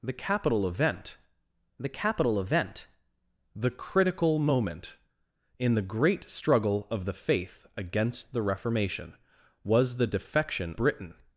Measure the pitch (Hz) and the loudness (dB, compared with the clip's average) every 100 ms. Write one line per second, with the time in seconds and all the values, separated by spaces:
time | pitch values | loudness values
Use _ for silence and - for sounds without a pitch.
0 | 113 123 - 208 - 110 95 92 151 90 | -8 -8 -2 0 2 2 0 0 0 0
1 | - - _ _ _ _ _ - 131 - | -12 -16 _ _ _ _ _ -10 -8 -2
2 | 208 220 123 104 95 151 98 - - _ | -4 2 2 2 0 -2 -2 -10 -20 _
3 | _ _ _ _ _ - 120 - - 190 | _ _ _ _ _ -2 -2 -2 0 2
4 | 185 180 165 156 147 131 101 82 - - | 2 2 0 2 2 2 0 -6 -14 -18
5 | _ _ _ _ _ _ 123 113 95 107 | _ _ _ _ _ _ 2 2 0 0
6 | 156 196 - - - 127 104 101 - 110 | 2 0 -6 -4 2 4 4 -2 -2 -4
7 | 92 92 - 113 87 - - - 90 107 | -4 -4 0 0 -2 -16 -14 -10 -4 0
8 | 117 117 - 123 101 95 120 113 98 - | 0 -2 -4 -2 0 0 0 0 0 -4
9 | 80 - _ _ _ _ 98 113 127 123 | -10 -18 _ _ _ _ 2 4 4 0
10 | 113 95 - 151 151 - 87 - 123 - | 0 0 -2 -2 -2 -6 -6 0 -2 -2
11 | 90 - _ | -14 -16 _